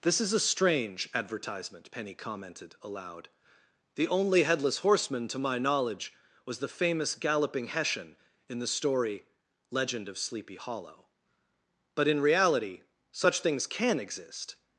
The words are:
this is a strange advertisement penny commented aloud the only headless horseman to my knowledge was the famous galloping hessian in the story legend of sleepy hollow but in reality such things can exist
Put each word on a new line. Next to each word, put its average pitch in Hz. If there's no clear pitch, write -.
this 165
is 208
a 220
strange 127
advertisement 101
penny 104
commented 95
aloud 92
the 160
only 185
headless 143
horseman 139
to 131
my 131
knowledge 127
was 123
the 131
famous 165
galloping 147
hessian 101
in 120
the 120
story 120
legend 120
of 95
sleepy 101
hollow 87
but 147
in 147
reality 147
such -
things 143
can 214
exist -